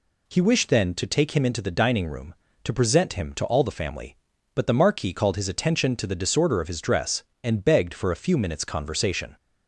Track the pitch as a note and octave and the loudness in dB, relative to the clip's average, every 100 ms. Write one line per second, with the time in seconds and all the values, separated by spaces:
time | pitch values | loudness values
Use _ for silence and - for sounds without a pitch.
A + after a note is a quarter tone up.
0 | _ _ _ F3+ F#3 A#3+ - B2 F2+ F2 | _ _ _ 2 4 4 4 2 2 -2
1 | G2 - D3+ D3 B2+ A#2+ F#2+ F2 A#2 A#2 | -2 0 2 2 0 -2 -4 0 2 2
2 | E2 C2 C#2+ - _ _ - A2+ A#2 D3 | -2 -6 -12 -18 _ _ -6 0 4 4
3 | F#3 - D2+ C#2+ - B2+ A#2 - D#2 C2+ | 2 -4 -6 -6 0 0 0 -4 -8 -8
4 | A#1+ _ _ _ _ - B2 B2 F#3+ G#3 | -14 _ _ _ _ -4 0 4 4 2
5 | F#2+ - G#2 F#2+ G2 F2+ D#3+ E3 C3+ B2 | -6 0 0 0 -4 -2 -2 0 0 -2
6 | G2 F2+ F#2 D3 E3+ G2+ E2 E2+ - F#2+ | -4 -4 0 2 2 0 -2 -6 0 0
7 | B1 - _ _ A#2+ A2 A#2+ D3+ F2 - | 0 -8 _ _ -2 0 4 4 2 -2
8 | F#2+ E2+ - E3+ F#2+ D2+ - E2 D2 D#2 | -2 -2 0 0 0 -4 -6 -6 -4 -2
9 | G#2 F2+ - - _ _ | -2 -2 -8 -16 _ _